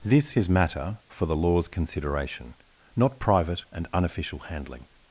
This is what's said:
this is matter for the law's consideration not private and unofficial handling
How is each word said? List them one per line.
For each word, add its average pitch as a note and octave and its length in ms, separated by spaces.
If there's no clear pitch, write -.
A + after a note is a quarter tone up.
this C#3 320
is G2 140
matter F2+ 480
for - 200
the D#2 80
law's F2 320
consideration C#2+ 880
not C3 240
private F2 520
and E2 220
unofficial E2+ 460
handling C2+ 480